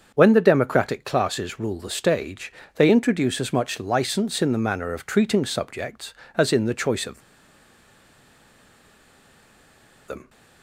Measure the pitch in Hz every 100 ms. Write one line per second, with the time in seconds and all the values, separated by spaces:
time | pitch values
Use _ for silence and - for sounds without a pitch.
0 | _ - 190 220 190 143 127 131 104 -
1 | - 131 95 - 90 - 113 87 85 -
2 | 180 160 73 95 - - - - 156 226
3 | - 165 131 - 123 131 - - 95 123
4 | 131 - 214 - 156 113 110 92 87 85
5 | - 208 214 202 131 - 85 - 107 -
6 | - - - - 151 131 110 120 - 110
7 | - - _ _ _ _ _ _ _ _
8 | _ _ _ _ _ _ _ _ _ _
9 | _ _ _ _ _ _ _ _ _ _
10 | _ 71 65 _ _ _